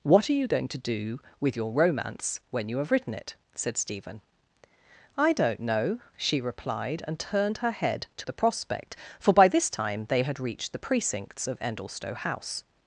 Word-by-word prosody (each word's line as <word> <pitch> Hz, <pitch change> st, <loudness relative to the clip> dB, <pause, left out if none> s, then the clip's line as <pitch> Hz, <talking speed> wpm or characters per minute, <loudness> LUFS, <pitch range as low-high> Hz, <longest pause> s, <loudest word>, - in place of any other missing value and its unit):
'What 195 Hz, -, +7 dB
are 290 Hz, -, +4 dB
you 275 Hz, -2 st, +1 dB
going -, -, +1 dB
to 145 Hz, -, -6 dB
do 115 Hz, -1 st, -4 dB, 0.2 s
with 140 Hz, -3 st, +1 dB
your 110 Hz, -1 st, -3 dB
romance 150 Hz, 0 st, +1 dB
when 115 Hz, -4 st, -3 dB
you 125 Hz, +4 st, -2 dB
have 145 Hz, -, -2 dB
written 265 Hz, -1 st, +2 dB
it?' -, -, -9 dB, 0.2 s
said -, -, -3 dB
Stephen. -, -, -4 dB, 0.9 s
'I 305 Hz, +3 st, +5 dB
don't 115 Hz, -, +1 dB
know,' 115 Hz, -, 0 dB, 0.2 s
she 145 Hz, -3 st, +1 dB
replied, 125 Hz, +5 st, -4 dB
and 155 Hz, +1 st, -5 dB
turned 205 Hz, +3 st, 0 dB
her 235 Hz, -, +1 dB
head 230 Hz, -, -2 dB
to -, -, -9 dB
the -, -, -6 dB
prospect. 230 Hz, +1 st, -1 dB, 0.2 s
For 200 Hz, -, +5 dB
by 195 Hz, -1 st, +11 dB
this 330 Hz, -, +3 dB
time 110 Hz, 0 st, -3 dB
they 125 Hz, -2 st, +4 dB
had 145 Hz, 0 st, -3 dB
reached 125 Hz, -3 st, -5 dB
the -, -, -8 dB
precincts 200 Hz, -, -1 dB
of -, -, -4 dB
Endelstow -, -, -6 dB
House. -, -, -4 dB
145 Hz, 185 wpm, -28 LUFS, -, 0.9 s, by